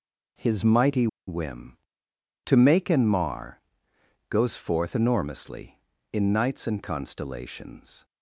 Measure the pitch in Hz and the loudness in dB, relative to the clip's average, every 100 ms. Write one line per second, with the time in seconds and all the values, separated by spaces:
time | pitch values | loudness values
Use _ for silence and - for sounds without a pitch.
0 | _ _ _ _ 120 107 110 113 135 131 | _ _ _ _ -2 2 4 4 4 2
1 | 117 _ - 85 76 60 62 - _ _ | -2 _ -8 -6 -6 -8 -16 -20 _ _
2 | _ _ _ _ - 123 131 175 185 151 | _ _ _ _ 2 6 8 6 2 2
3 | 113 98 80 57 57 - _ _ _ _ | 4 2 0 -6 -12 -18 _ _ _ _
4 | _ _ _ 104 120 - - 82 85 110 | _ _ _ 0 0 -4 -2 -2 0 0
5 | 117 117 73 69 - 58 53 _ _ _ | 0 0 -2 -8 -12 -12 -14 _ _ _
6 | _ 107 101 104 127 127 - 101 - 76 | _ -2 0 2 0 -4 -6 -6 -4 -6
7 | 69 - 71 62 64 - 50 57 - - | -6 -8 -8 -8 -10 -14 -16 -16 -20 -20
8 | _ _ | _ _